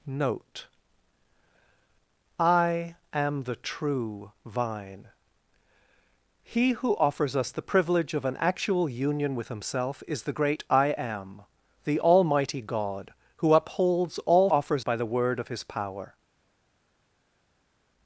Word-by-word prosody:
NOTE. 135 0 -4 1.7
"I 170 0 +3 0.2
am 145 -1 -1
the 125 -1 -5
True 115 -9 -5
Vine." 110 -5 -6 1.3
He 245 +2 +2
who 235 -3 0
offers 145 -1 +1
us 130 -3 0
the - - -6
privilege 175 -5 +1
of 145 - -3
an 130 0 -1
actual 180 0 +1
union 140 +2 -2
with 115 -2 -6
Himself 125 +4 -4
is 145 -8 -5
the - - -4
great 150 0 0
I 140 +2 +5
Am, 100 -3 -7 0.4
the 150 +1 +1
almighty 145 -7 +4
God, 100 -3 -5 0.2
who 155 -1 +4
upholds 180 +1 +2
all 180 +3 +6
offers 145 -4 +1
by 120 -1 -1
the 120 +1 -2
word 125 +2 0
of - - -11
His 120 -4 -7
power. 100 -2 -8
140 Hz, 120 wpm, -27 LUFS, 120-165 Hz, 1.7 s, all